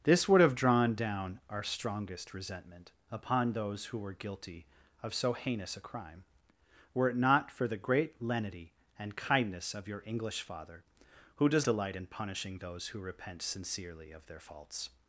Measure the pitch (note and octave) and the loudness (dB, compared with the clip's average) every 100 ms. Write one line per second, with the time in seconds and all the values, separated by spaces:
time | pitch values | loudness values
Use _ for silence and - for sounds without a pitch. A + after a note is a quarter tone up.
0 | - F3 - F#3+ E3 B2 C3 A#2+ A#2+ A2 | 6 6 8 10 10 8 6 6 4 2
1 | A2 G2+ F#2+ F#2 - G#2 - - A2 G#2 | -2 -2 -4 -8 -8 -6 -4 -4 -4 -4
2 | F#2+ F2+ - F#2+ F#2 F#2 F2 F2 F2 _ | -6 -8 -10 -10 -8 -10 -12 -20 -20 _
3 | _ A2 - B2+ A#2+ A2 G#2 G2+ - A2+ | _ -12 0 2 2 0 -4 -6 -6 -8
4 | G2+ F#2 G#2 G2 - E2 - _ _ _ | -8 -8 -10 -10 -12 -14 -18 _ _ _
5 | A2+ - B2+ A#2+ C#3 A#2 F#2 - - A#2+ | -6 -2 0 0 -4 -4 -6 -10 -10 -12
6 | E2 E2 - _ _ _ _ - _ B2+ | -12 -18 -20 _ _ _ _ -20 _ 2
7 | B2+ B2 B2+ C#3 - - A#2+ G#2 - C3 | 2 4 6 6 4 -4 -2 -2 2 4
8 | D#3 _ A#2+ A#2 G#2+ F2+ E2 _ _ - | 4 _ -4 -2 -4 -10 -16 _ _ -10
9 | G#2 - - C#3 A2 F2+ - G#2 F#2+ G#2 | -10 -8 2 2 2 -4 -8 -8 -8 -10
10 | G#2+ A2+ A2 - - E2+ D#2 E2+ _ _ | -6 -4 -4 -6 -8 -12 -12 -18 _ _
11 | - - - - C#3+ D#3 C3 G#2+ G2 F#2 | -20 -20 -20 2 4 6 4 2 0 -4
12 | F#2 - G#2 F#2+ G2 F#2 F2+ F2 - G#2 | -8 -8 -6 -6 -8 -8 -8 -8 -8 -8
13 | F#2 E2+ - F2 - G2 F2+ - F2 D#2+ | -8 -10 -12 -8 -6 -6 -6 -6 -8 -12
14 | D#2+ D#2+ - D#2+ - D2+ D2 - - _ | -14 -18 -16 -16 -14 -16 -10 -10 -10 _